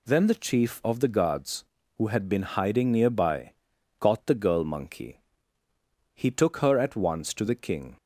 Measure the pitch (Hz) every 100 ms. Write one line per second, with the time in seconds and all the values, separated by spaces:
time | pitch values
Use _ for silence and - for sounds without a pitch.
0 | - 147 214 226 - 123 117 - 113 117
1 | 131 104 85 73 - - _ _ _ -
2 | 110 110 95 98 92 - 98 113 127 117
3 | 120 110 85 73 62 _ _ _ _ _
4 | 104 113 - 123 101 85 78 73 67 -
5 | 58 - _ _ _ _ _ _ _ _
6 | _ _ 131 - 160 - 139 135 135 110
7 | 90 80 78 - 107 123 - 80 65 -